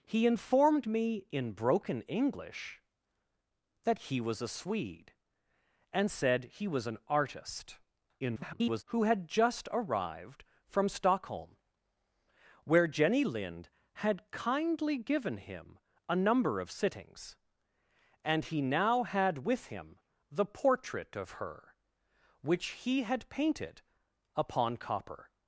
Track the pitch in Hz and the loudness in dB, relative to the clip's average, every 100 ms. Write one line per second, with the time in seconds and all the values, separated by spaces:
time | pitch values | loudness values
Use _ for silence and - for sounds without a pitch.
0 | _ 226 233 233 - 262 294 302 220 220 | _ 2 4 2 2 6 6 6 2 0
1 | 226 220 - 143 120 95 117 180 - 127 | 0 -4 -4 -4 -4 0 2 2 2 -6
2 | - 180 277 90 85 - - - _ _ | -4 0 0 -2 -12 -12 -14 -16 _ _
3 | _ _ _ _ _ _ _ _ - 226 | _ _ _ _ _ _ _ _ -2 -2
4 | - 131 113 110 117 - 175 220 113 80 | -2 -2 0 -2 -4 -6 -4 -4 -4 -8
5 | - _ _ _ _ _ _ _ _ 180 | -18 _ _ _ _ _ _ _ _ -2
6 | 202 - 135 123 123 - 208 139 117 113 | -2 2 2 2 -2 -8 -2 -2 -2 -6
7 | - 147 139 - - - - - _ _ | 0 0 0 -6 -12 -14 -14 -20 _ _
8 | _ _ 131 110 - - 233 113 - 233 | _ _ -4 -4 -8 -2 0 0 -2 0
9 | 220 220 165 208 233 - - 226 196 107 | 2 2 2 2 2 0 -4 -4 0 0
10 | 87 80 95 - - _ _ 202 196 - | -2 -6 -12 -18 -20 _ _ 2 2 2
11 | 190 185 - 95 82 _ _ _ _ _ | 2 2 -2 -10 -10 _ _ _ _ _
12 | _ _ _ _ - - - 165 170 151 | _ _ _ _ -20 -18 4 6 6 4
13 | 151 262 247 113 92 85 87 _ _ - | 4 4 0 -2 -4 -8 -14 _ _ -4
14 | 214 185 _ - 233 269 330 320 302 285 | -2 -2 _ -6 -2 0 0 0 -2 -2
15 | 220 294 214 104 98 90 82 82 _ _ | -2 -2 -2 -6 -8 -12 -12 -20 _ _
16 | - 175 196 254 180 101 90 - 208 104 | -2 2 4 4 2 0 -4 -2 -2 -2
17 | - - - - _ _ _ _ _ _ | -16 -18 -20 -20 _ _ _ _ _ _
18 | _ _ 151 160 - 160 131 143 208 247 | _ _ -2 0 0 -2 0 2 2 2
19 | 202 196 190 147 151 247 - 101 78 - | 0 0 0 0 -2 -4 -4 -12 -12 -20
20 | _ _ _ 147 202 - 269 254 - 104 | _ _ _ -2 -2 2 2 2 -2 -8
21 | 82 104 92 - 92 71 - _ _ _ | -6 -8 -8 -8 -10 -10 -20 _ _ _
22 | _ _ _ _ 135 175 - - 247 262 | _ _ _ _ -2 0 -2 -6 -2 0
23 | 214 247 - - 311 - 80 - _ _ | 0 -4 -4 -2 0 0 -6 -10 _ _
24 | _ _ _ - 147 - 117 120 - 104 | _ _ _ -4 -2 0 0 -2 -4 -4
25 | - - - _ | -4 -14 -16 _